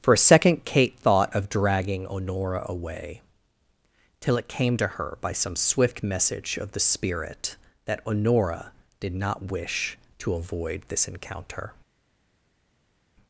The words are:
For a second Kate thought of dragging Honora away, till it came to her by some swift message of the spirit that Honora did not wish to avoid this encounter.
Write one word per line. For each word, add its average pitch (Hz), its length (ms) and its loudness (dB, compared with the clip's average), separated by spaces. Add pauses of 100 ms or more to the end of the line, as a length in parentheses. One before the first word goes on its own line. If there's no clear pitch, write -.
For 123 140 6
a - 80 2
second 165 420 6
Kate - 320 2
thought 101 380 4
of 101 120 0
dragging 95 600 0
Honora 92 580 -4
away, 82 560 -8 (1000)
till 127 160 2
it 117 120 -4
came 123 300 0
to 107 100 0
her - 340 -8
by 90 100 -4
some - 240 -4
swift - 460 0
message - 560 -2
of 101 140 -8
the - 80 -6
spirit - 760 -4 (300)
that 107 220 -6
Honora 104 640 2 (280)
did 95 140 -6
not 95 380 -4
wish - 480 -6 (200)
to - 140 -2
avoid 82 540 -6
this - 200 -2
encounter. - 680 -12 (1500)